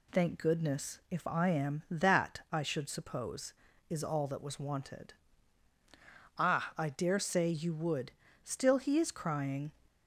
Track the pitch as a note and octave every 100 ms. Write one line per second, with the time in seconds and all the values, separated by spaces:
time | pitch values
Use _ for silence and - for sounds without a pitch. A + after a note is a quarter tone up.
0 | _ F#3 E3+ - D#3+ E3 D#3 C3+ - -
1 | _ F3 - E3 F3+ D#3 C#3+ D3 - E3
2 | F#3+ F3 D#2+ - - D#3+ C#3+ D#3+ C#3+ -
3 | - C#3 A2+ - - - - _ _ D#3
4 | D3+ D3+ C#3+ C#3 C#3+ C3+ C#3+ C#3 - -
5 | - - _ _ _ _ _ _ _ -
6 | - - - - E3+ D3+ - - D#3 C3+
7 | F3 G3 - F3+ E3+ D#3+ E3+ D#3 E3 D3
8 | B2 _ - _ - - C4 C4 C4+ C#4+
9 | E4 - E3+ D3 C#3 C#3 D3 - _ _